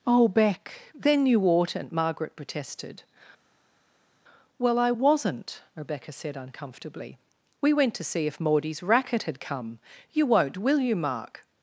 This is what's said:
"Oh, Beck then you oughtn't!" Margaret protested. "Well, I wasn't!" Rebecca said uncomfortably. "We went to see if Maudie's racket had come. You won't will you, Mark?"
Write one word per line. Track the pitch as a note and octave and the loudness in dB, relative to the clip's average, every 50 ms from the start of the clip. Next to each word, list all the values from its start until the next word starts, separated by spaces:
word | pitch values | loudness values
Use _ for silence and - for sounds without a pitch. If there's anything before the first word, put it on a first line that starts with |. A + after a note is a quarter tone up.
| _ | _
"Oh, | B3 A#3+ B3 A#3+ | 4 4 6 4
Beck | G#3+ F3+ A3 G#3+ G#3 F#3 - _ - - - - - _ | 4 4 4 4 4 0 -4 _ -20 -20 -18 -20 -20 _
then | C#4+ F3+ C#4+ D4 C#4+ C#4 | -2 2 2 4 4 4
you | C4 A#3+ G#3+ | 4 4 4
oughtn't!" | F#3+ F3+ E3+ F3 F3 E3+ - F3+ D#3+ - | 4 4 4 4 2 0 -2 -8 -8 -4
Margaret | E3 E3 D#3+ E3 D#3 - D#3+ D3 _ | -2 -2 -2 -2 -2 -4 -8 -8 _
protested. | - C#3+ - - D3+ C#3 - - - - D3 - - - _ _ _ - - - _ _ _ _ _ _ _ _ _ _ _ _ _ _ _ _ _ _ - _ _ _ _ _ | -14 -14 -10 -8 -8 -8 -10 -12 -14 -14 -14 -16 -18 -20 _ _ _ -20 -20 -20 _ _ _ _ _ _ _ _ _ _ _ _ _ _ _ _ _ _ -20 _ _ _ _ _
"Well, | _ B3 A#3+ A#3+ A#3+ | _ 0 0 2 2
I | A#3+ A#3+ | 2 0
wasn't!" | B3 A3+ B3+ C#4 D#4 D4 - G3 C3 A#2 - - - - _ _ _ | 0 2 4 4 4 4 0 -4 -4 -4 -10 -14 -16 -16 _ _ _
Rebecca | E3 D3 D3 D3+ C3+ - - | -12 -8 -8 -8 -10 -8 -14
said | C#3 - - D3+ C#3 | -16 -10 -10 -8 -8
uncomfortably. | C#3 C3 C3+ - - D3 C3 B2 - - D#3 - - B2 A#2+ B2+ _ _ _ _ _ _ _ _ _ | -8 -12 -12 -12 -12 -14 -14 -14 -14 -16 -14 -12 -12 -14 -14 -16 _ _ _ _ _ _ _ _ _
"We | - D4 | 2 2
went | D4+ C#4+ C#4 A#3+ - | 4 4 2 2 0
to | - E3 | -6 -10
see | - - F3 D#3 | -4 -2 -2 -2
if | D3+ - - | -2 -2 -2
Maudie's | D#3+ D#3 D3+ D3+ D3 D#3 D#3 - | 0 2 2 2 2 -2 -8 -6
racket | F3 F3+ G#3 F#3 D#3+ - - A3 - | 2 4 4 4 4 0 -4 -4 -4
had | - C3 - | -6 -8 -8
come. | - - C#3+ C3 A#2 A2+ A#2+ - _ - - - _ _ | -8 -8 -8 -6 -6 -10 -12 -14 _ -20 -20 -20 _ _
You | _ D4+ D#4 | _ -2 2
won't | B3 A#3 F#3+ D3 C3+ - | 4 4 4 4 2 -2
will | F#3 G3+ B3+ D4 D4 | -2 0 0 2 2
you, | C4 B3 A3 | 2 0 0
Mark?" | F3 D#3 C#3+ B2+ A#2 A2+ - - - _ _ _ _ | 0 -2 -2 -4 -6 -8 -12 -18 -20 _ _ _ _